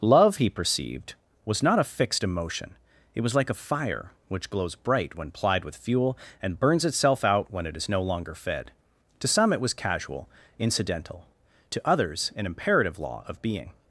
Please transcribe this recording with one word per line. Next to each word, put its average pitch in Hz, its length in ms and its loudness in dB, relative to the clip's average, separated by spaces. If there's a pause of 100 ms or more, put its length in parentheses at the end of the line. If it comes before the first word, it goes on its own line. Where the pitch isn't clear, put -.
Love, 170 340 8
he 120 120 2
perceived, 65 640 -4 (320)
was 107 160 0
not 185 160 6
a 175 60 4
fixed - 400 -2
emotion. 87 520 -4 (380)
It - 80 -2
was 117 140 0
like 135 160 2
a - 20 -2
fire 123 580 -4 (180)
which 95 200 -6
glows 92 240 -2
bright 120 420 -2
when 78 140 -8
plied 95 340 0
with 73 120 -12
fuel 127 420 -2 (240)
and 90 180 -4
burns 156 260 4
itself 139 380 2
out 101 280 2
when 87 160 -4
it 78 100 -8
is - 100 -6
no 98 140 0
longer 87 320 -4
fed. 76 380 -6 (480)
To - 80 -2
some 214 260 4
it 135 80 -2
was 127 140 -2
casual, 73 520 -4 (300)
incidental; 87 680 -2 (420)
to - 160 -4
others 117 500 0
an 104 120 -4
imperative 98 500 0
law 62 300 -8
of - 160 -10
being. 101 300 -6 (160)